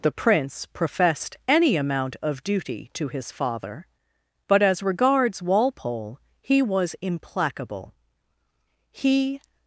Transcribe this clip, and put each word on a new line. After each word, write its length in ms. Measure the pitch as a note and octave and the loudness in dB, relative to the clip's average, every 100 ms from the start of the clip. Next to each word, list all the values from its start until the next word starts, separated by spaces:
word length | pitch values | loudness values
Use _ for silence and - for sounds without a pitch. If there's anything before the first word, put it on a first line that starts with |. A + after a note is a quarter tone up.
The 100 | D#3 | -2
prince 540 | - A#3+ F#3 C3+ - - | 0 2 2 0 -10 -16
professed 640 | - E3 - F3 D3+ - - - | -4 -4 2 2 2 -8 -8 0
any 280 | D#4 E4 | 2 4
amount 400 | E3 C#3+ C3+ C3 - | 2 0 -2 -2 -4
of 200 | D3+ C3+ | -4 -4
duty 480 | - G3+ - A2+ - | -2 -4 -4 -10 -10
to 160 | - D3 | -8 -6
his 220 | C#3 - | -6 -10
father, 560 | - C3 A#2 G2+ A#2 - _ _ _ _ _ _ | -4 -4 -4 -8 -12 -16 _ _ _ _ _ _
but 160 | G3 | 4
as 180 | G3+ F#3 | 4 2
regards 600 | G3 F3+ B3+ C#4 B3 - | -2 2 2 4 2 -2
Walpole 800 | F3 G3 C4 - A#2+ A#2 G#2+ A#2+ _ _ | 0 2 2 -2 -6 -6 -8 -14 _ _
he 200 | - C#4 | 0 2
was 340 | B3 F#3+ F3 - | 2 0 -2 -4
implacable. 920 | F#3+ F3 - F#3+ D3+ - B2 G2+ F#2+ _ _ _ _ _ _ _ _ _ _ | -4 -4 -4 -2 -2 -2 -8 -8 -10 _ _ _ _ _ _ _ _ _ _
He 480 | - C4+ C4+ C4+ C#4 _ _ | -2 0 2 0 -6 _ _